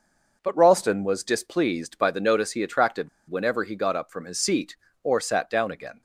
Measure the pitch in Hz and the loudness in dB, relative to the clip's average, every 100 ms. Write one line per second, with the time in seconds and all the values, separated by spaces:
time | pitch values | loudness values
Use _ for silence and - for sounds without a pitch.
0 | _ _ _ _ 185 156 170 185 113 98 | _ _ _ _ -6 6 6 6 2 0
1 | 98 98 - 117 - 175 139 82 82 - | -2 -4 -2 -4 -2 -2 0 -2 -6 -2
2 | 95 92 104 110 104 117 101 - 117 - | 0 2 2 2 0 -4 -2 2 0 0
3 | 151 _ - 92 110 117 98 101 101 87 | -10 _ -8 -2 -2 -2 -6 -4 -2 -2
4 | - 95 85 87 - 156 - - _ _ | -6 -12 -10 -6 -2 -2 -2 -16 _ _
5 | 147 120 - 117 - 113 110 - 65 - | -2 -2 0 -2 0 -2 -2 -6 -14 -16